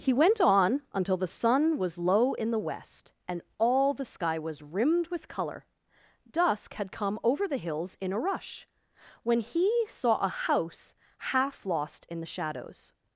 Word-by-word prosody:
He 265 Hz, -, +2 dB
went 365 Hz, -, +5 dB
on 200 Hz, -, +5 dB
until 190 Hz, -1 st, +1 dB
the 185 Hz, 0 st, -2 dB
sun 275 Hz, -, +4 dB
was 180 Hz, -2 st, -2 dB
low 205 Hz, +9 st, +3 dB
in 225 Hz, -, -2 dB
the 230 Hz, -, 0 dB
west 215 Hz, -, -3 dB
and 175 Hz, -1 st, -5 dB, 0.2 s
all 265 Hz, +5 st, +4 dB
the 280 Hz, -, -5 dB
sky 165 Hz, -9 st, 0 dB
was 155 Hz, -1 st, -7 dB
rimmed 280 Hz, -, +1 dB
with 345 Hz, -2 st, -6 dB
color. -, -, -6 dB, 0.6 s
Dusk 330 Hz, -10 st, +1 dB
had 200 Hz, -2 st, -6 dB
come 205 Hz, 0 st, -3 dB
over 280 Hz, +13 st, +2 dB
the 280 Hz, -, -2 dB
hills 170 Hz, -2 st, -3 dB
in 190 Hz, -1 st, -2 dB
a 195 Hz, -, -2 dB
rush, 385 Hz, -, -3 dB, 0.5 s
when 235 Hz, 0 st, +2 dB
he 335 Hz, -, +1 dB, 0.2 s
saw 235 Hz, -, +2 dB
a 195 Hz, -, +1 dB
house 165 Hz, -2 st, -1 dB, 0.2 s
half 265 Hz, -4 st, -1 dB
lost 150 Hz, -5 st, -2 dB
in 170 Hz, 0 st, -6 dB
the 165 Hz, -, -7 dB
shadows. 155 Hz, -1 st, -5 dB
220 Hz, 175 wpm, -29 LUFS, 180-275 Hz, 0.6 s, went